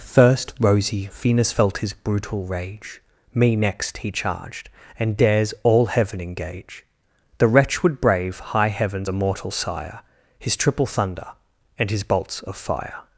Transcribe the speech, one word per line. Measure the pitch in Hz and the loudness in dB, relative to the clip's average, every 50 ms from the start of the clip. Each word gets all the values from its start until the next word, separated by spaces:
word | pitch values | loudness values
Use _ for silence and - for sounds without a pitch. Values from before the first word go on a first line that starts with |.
First | - - - 135 123 123 131 127 - - - - | -20 4 6 6 8 8 6 2 -4 -12 -4 0
rosy | 117 101 101 104 101 - 113 101 98 95 - | 2 4 4 2 2 -2 -4 -6 -8 -8 -14
Venus | - - 120 117 120 113 - | -2 0 0 2 2 0 0
felt | - - 110 98 - | 2 2 2 2 0
his | - - 101 - | -4 -6 -8 -8
brutal | _ _ 110 104 104 - - 113 101 92 | _ _ -2 -2 -2 -2 -4 -8 -8 -6
rage; | 92 92 90 90 92 104 107 - - - - _ _ _ _ _ _ _ | -6 -6 -6 -8 -10 -12 -14 -16 -18 -20 -20 _ _ _ _ _ _ _
Me | 120 123 120 113 | 2 4 4 4
next | 107 107 101 - - - - - | 2 0 0 -2 -4 -10 -10 -8
he | - - 104 | -8 -8 -6
charged, | 98 - - 101 87 87 87 - - - - - _ - - - - | -6 -4 -4 -4 -4 -6 -10 -14 -16 -16 -18 -18 _ -20 -20 -20 -8
and | - 113 110 104 | -4 -2 -2 2
dares | 104 123 107 107 107 110 104 - - | 4 4 4 6 2 2 0 -4 0
all | _ 120 110 117 120 | _ 4 4 4 4
heaven | 101 - 123 110 98 - 92 | 2 2 0 0 0 -4 -8
engage: | 87 87 87 85 82 85 90 92 - - - - _ _ _ _ _ _ _ _ _ _ _ | -8 -8 -8 -8 -8 -10 -10 -14 -16 -18 -20 -20 _ _ _ _ _ _ _ _ _ _ _
The | _ 120 | _ 2
wretch | 113 113 135 135 - - - - | 6 6 6 4 4 -2 2 2
would | 175 143 - | 0 2 4
brave | - 117 98 90 92 92 92 - | 2 2 2 2 0 -4 -6 -8
high | - - - 110 107 107 | -12 -4 0 0 0 0
heaven's | 101 - 113 98 101 95 98 | 0 -2 -2 -2 -2 -4 -4
immortal | 95 95 98 98 98 95 - - 95 | -4 -2 0 0 0 -2 -2 -6 -8
sire, | - - - - 87 82 78 82 - - _ _ _ _ _ _ _ _ | -8 -6 -6 -6 -6 -8 -10 -12 -14 -16 _ _ _ _ _ _ _ _
His | - 127 - | -6 -6 -4
triple | - - - - - 135 | 0 0 0 2 0 -2
thunder, | - - - 101 92 90 90 - - - _ _ _ _ _ _ _ _ - | -2 0 -2 -2 -2 -4 -10 -12 -16 -18 _ _ _ _ _ _ _ _ -4
and | 117 95 | -2 -2
his | 110 101 98 | -2 -4 -2
bolts | _ 98 92 - - - - | _ -2 -2 -2 -6 -12 -12
of | - - 92 | -10 -12 -12
fire." | - - - 80 60 - - - - - _ _ | -10 -6 -6 -6 -6 -6 -10 -14 -16 -20 _ _